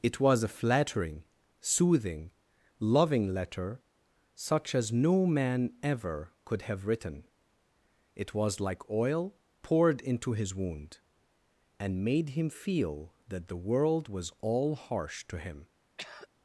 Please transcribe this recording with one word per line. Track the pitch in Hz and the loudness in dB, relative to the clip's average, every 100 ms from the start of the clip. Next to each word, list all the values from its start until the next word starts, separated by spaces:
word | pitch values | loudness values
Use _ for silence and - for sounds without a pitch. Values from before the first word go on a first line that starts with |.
It | 117 - | 0 4
was | 135 123 | 4 4
a | 107 | 2
flattering, | - 117 131 147 107 82 78 - _ _ _ | 0 2 4 2 -2 -4 -6 -14 _ _ _
soothing, | - - 175 165 104 78 82 _ _ _ _ _ | -2 4 6 4 2 -6 -12 _ _ _ _ _
loving | 107 131 165 135 98 | 2 4 4 4 2
letter, | 92 90 - 92 123 _ _ _ _ _ | 0 -4 -6 -6 -8 _ _ _ _ _
such | - - 156 - | -14 -2 -2 0
as | 135 110 | -2 0
no | 117 151 185 | 2 4 4
man | 185 147 127 127 123 - | 4 2 2 2 0 -2
ever | 143 127 92 76 80 _ | -4 -2 -4 -6 -10 _
could | - 110 | -6 -6
have | - 98 95 | -4 -4 -2
written. | 113 90 71 - _ _ _ _ _ _ _ _ | -2 -4 -10 -16 _ _ _ _ _ _ _ _
It | - 98 | -10 -6
was | 107 107 101 | 0 0 0
like | 98 92 - | -4 -4 -4
oil | 107 120 160 190 _ _ _ | 0 2 0 -4 _ _ _
poured | - 160 165 139 | 2 6 6 4
into | 135 120 - | -2 -2 0
his | 113 101 | -2 -2
wound, | 95 92 78 73 - _ _ _ _ _ _ _ _ | -2 -4 -4 -12 -20 _ _ _ _ _ _ _ _
and | 101 92 | -4 -2
made | 107 147 156 | 0 0 0
him | 139 160 | -2 -4
feel | - - 180 90 73 78 _ - | -4 -2 0 0 -4 -12 _ -10
that | 92 87 | -10 -8
the | |
world | 87 92 123 156 160 147 | -8 -2 2 2 0 -2
was | 95 85 _ | -8 -8 _
all | 110 120 147 | -2 0 0
harsh | 151 - 110 78 - - | -4 -6 -6 -6 -10 -10
to | 85 | -10
him. | 90 73 85 _ _ - - - - _ | -8 -12 -18 _ _ -16 -16 -16 -20 _